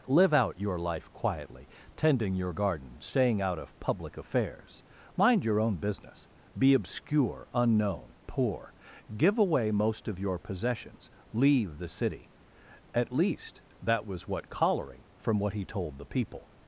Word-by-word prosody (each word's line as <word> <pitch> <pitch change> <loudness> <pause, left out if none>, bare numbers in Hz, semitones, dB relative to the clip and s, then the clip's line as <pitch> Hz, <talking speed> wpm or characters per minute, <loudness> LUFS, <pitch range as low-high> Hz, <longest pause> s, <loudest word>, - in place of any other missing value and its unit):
Live 165 +6 +6
out 125 -11 +4
your 100 -2 -2
life 85 -2 -4
quietly, - - -4 0.3
tending 130 -11 +3
your 90 -1 -2
garden, 80 -10 -3
staying 125 -6 +2
out 90 -4 0
of - - -12
public - - -3
affairs; - - -4 0.3
mind 210 +2 +6
your 105 -2 +2
own 110 -3 +1
business. 100 +3 -6 0.3
Be 135 +1 +7
obscure, 135 -1 0
unknown, 105 - +2
poor. - - -2 0.4
Give 195 - +4
away 155 - +3
most 105 +1 0
of 100 -4 -4
your 95 -2 -2
possessions, 110 +7 -5 0.2
leave 115 - +3
the 85 - -6
city. 85 - -3 0.6
At - - +1
least - - -1 0.2
that 115 -2 +1
was 95 -3 -7
what - - -4
collaring - - -1
from 110 -2 0
what 100 0 -1
he 100 -2 -4
told 85 -10 -5
the 70 - -10
people." 120 - -4
105 Hz, 150 wpm, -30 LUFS, 95-125 Hz, 0.6 s, Be